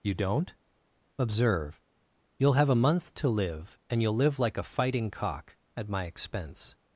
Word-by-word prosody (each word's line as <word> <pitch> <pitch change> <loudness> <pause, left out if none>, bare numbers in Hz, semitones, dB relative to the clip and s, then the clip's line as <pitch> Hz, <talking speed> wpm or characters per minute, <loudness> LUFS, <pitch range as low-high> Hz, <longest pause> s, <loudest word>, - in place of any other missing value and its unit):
You 100 -2 -1
don't? 105 - -1 0.6
Observe: 110 - +1 0.6
you'll 140 0 +5
have 145 -1 +6
a 120 -2 +5
month 160 +6 +2
to 140 - 0
live, 95 -6 -3
and 120 -1 0
you'll 110 -1 +2
live 140 +3 +3
like 115 -4 +1
a - - -2
fighting 125 -4 -1
cock - - -6 0.2
at 110 -3 -6
my 95 -2 -2
expense. 85 - -7
115 Hz, 165 wpm, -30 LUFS, 100-135 Hz, 0.6 s, have